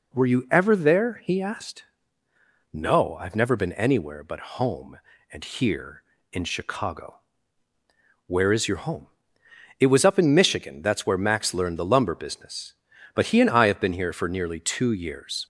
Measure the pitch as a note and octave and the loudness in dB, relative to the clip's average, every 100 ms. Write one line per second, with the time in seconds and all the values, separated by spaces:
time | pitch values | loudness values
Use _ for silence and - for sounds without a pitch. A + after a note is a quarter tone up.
0 | _ B2 B2+ B2 - E3 G3 G#3 D3 F3+ | _ 0 2 2 4 2 4 4 4 4
1 | A#3 G#3 - F#3 F#3+ A3 - - _ _ | 0 -6 -4 -2 -2 -8 -12 -18 _ _
2 | _ _ _ _ _ _ _ D#2 E2 D#3+ | _ _ _ _ _ _ _ -6 2 2
3 | E2 D#2 F2+ G#2+ A#2+ A#2 F#2 F2 A#2 B2+ | 2 -6 -6 0 0 2 0 0 0 0
4 | D2 D2+ D2+ D#2+ - - B2 D2 C2 - | -2 -14 -12 -12 -12 -4 -4 -4 -12 -20
5 | _ _ _ D2+ - - B2 D2 C#2 D2 | _ _ _ -16 -14 -2 -2 -2 -8 -18
6 | _ _ _ F#2 F2 - - - G2+ E2 | _ _ _ -8 -6 -8 -8 -8 -8 -8
7 | - _ _ _ _ _ _ _ _ _ | -18 _ _ _ _ _ _ _ _ _
8 | _ _ - F2+ G2 A2 - F#2 - C#3+ | _ _ -4 2 2 2 0 -4 -6 -10
9 | - _ _ _ _ - - _ C3+ C3+ | -14 _ _ _ _ -20 -20 _ 4 6
10 | G3 G3 D#3+ D3 F#3+ F#2+ - C#2 F2+ G#2 | 6 4 4 4 4 0 -8 -4 -2 -2
11 | - F#2+ G#2 G#2+ - - F2+ E2 F2+ C3+ | -2 0 0 0 -2 -2 -2 -2 2 2
12 | G2+ D#2 C#2 - - - - _ _ _ | 2 -4 -10 -14 -14 -16 -16 _ _ _
13 | - - - A3+ B3 A#2 A2 G2 G2 F2 | -6 -2 2 4 4 6 4 2 -2 -2
14 | F2+ - F2 F#2 E2+ E2 - - B2 G2+ | -6 -4 -4 -4 -4 -6 -8 -2 -2 -2
15 | E2 C#2 - - | -6 -10 -10 -10